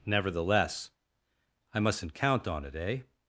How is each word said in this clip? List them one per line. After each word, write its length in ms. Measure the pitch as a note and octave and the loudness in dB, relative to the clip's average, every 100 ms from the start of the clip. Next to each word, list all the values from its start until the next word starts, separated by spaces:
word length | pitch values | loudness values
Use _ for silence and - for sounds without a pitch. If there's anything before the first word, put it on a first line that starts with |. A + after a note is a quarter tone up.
Nevertheless" 840 | - G#2 F#2+ E2+ E2+ G#2 E2 - - _ _ _ _ _ _ _ _ | 2 2 2 0 4 4 4 -4 -12 _ _ _ _ _ _ _ _
"I 60 | A2 | 0
mustn't 340 | G#2+ F#2+ E2+ | 0 0 -6
count 340 | - C#3 C3 G2 | -2 0 0 -2
on 160 | D#2 | -6
it, 120 | C#2 D2+ | -6 -6
eh? 260 | F2 C3 - _ | -6 -6 -10 _